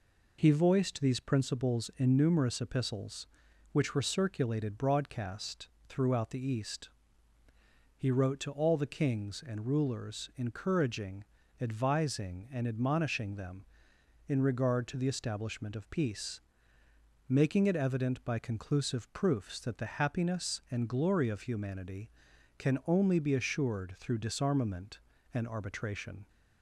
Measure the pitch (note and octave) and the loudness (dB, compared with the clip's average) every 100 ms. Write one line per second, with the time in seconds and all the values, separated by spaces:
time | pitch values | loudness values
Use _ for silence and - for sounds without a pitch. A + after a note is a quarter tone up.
0 | _ _ _ - D#3 D3 F3 F#3+ F#3 - | _ _ _ 4 6 6 6 4 2 0
1 | C#3 A#2+ - C#3 C3 B2+ B2+ A#2 - - | 2 2 2 2 2 0 0 0 -4 0
2 | B2+ C3 D#3 E3+ B2+ - A#2+ C3 A#2 G#2 | 4 6 6 4 2 -2 -4 -2 -4 -6
3 | G#2 - - _ _ _ - D3 C3+ C#3+ | -10 -12 -16 _ _ _ -2 0 0 -2
4 | - - F#3+ - A#2+ A2 G#2+ G#2 C3+ C#3+ | -2 0 0 0 -2 0 -4 -2 2 2
5 | C#3 - G2 F#2 - - - _ - - | 0 -6 -6 -6 -10 -12 -18 _ -12 0
6 | C3 B2 A2 C3 C3 A#2+ G#2 - - _ | 2 2 -2 -4 -2 -4 -4 -12 -14 _
7 | _ _ _ _ _ _ _ _ _ _ | _ _ _ _ _ _ _ _ _ _
8 | C3+ B2+ C3+ C#3 D3 C#3 D#3 D#3+ C#3 - | 2 4 2 0 -6 0 2 2 0 0
9 | D3 A2 G2+ F#2+ - G#2+ A2+ D3 C#3+ A2 | 0 2 -4 -8 -8 -6 0 2 2 -2
10 | G#2+ - - - A#2+ - F#3+ F#3 C3+ A2 | -8 -12 -12 -6 -6 -2 0 2 2 -2
11 | G2 G2 - _ _ _ A#2+ A2 C3 D3+ | -8 -10 -16 _ _ _ -6 0 0 2
12 | D3+ - F#2 F2+ A2+ C3 A#2+ A2 B2+ D#3 | 0 -4 -6 -8 -8 -4 -4 0 0 2
13 | D3 - G2+ G2+ F2+ F#2 - - _ _ | 0 -2 -4 -6 -8 -12 -18 -20 _ _
14 | _ _ - C#3 C3+ B2 C3 B2 A#2 C3 | _ _ -2 2 2 2 2 2 -2 -2
15 | C3 B2+ A#2+ G#2 A2 - G#2+ A2 - - | -2 -2 -4 -4 -6 -6 -8 -8 -6 -2
16 | C#3 G2 - - _ _ _ _ _ _ | -2 -2 -10 -12 _ _ _ _ _ _
17 | _ _ - C3 D3+ G3+ G3+ F3 C3+ C3 | _ _ 2 4 6 4 4 2 0 0
18 | B2+ B2+ - A2+ - A2+ - D3 - B2 | 0 -2 -2 -4 -2 -6 0 0 0 -4
19 | - - G3 A2+ - - B2+ - - - | -6 0 2 2 -2 -8 -8 -6 -8 -2
20 | D3 - F3 F3+ - - _ A#2+ A2+ B2 | 0 2 0 -2 -4 -8 _ -2 0 0
21 | E3 G3 A#2+ G#2 - A2 G2+ F#2+ F#2 F#2+ | 2 2 2 -2 -4 -4 -4 -6 -8 -10
22 | G#2+ _ - - _ _ C#3 B2+ - F3+ | -12 _ -20 -20 _ _ 0 0 2 4
23 | G3 F3 D3 C3 - - C3 G2+ F#2 F#2 | 4 2 2 0 0 0 0 -2 -6 -12
24 | - A#2 A2 - C#3+ C#3+ A2+ F2+ G2+ - | -2 -2 -2 -2 2 2 0 -4 -10 -18
25 | _ _ _ B2 A#2 A2 G2 - A2 G#2 | _ _ _ -4 -4 -6 -6 -6 -6 -6
26 | - G2 G2+ _ _ _ | -8 -14 -16 _ _ _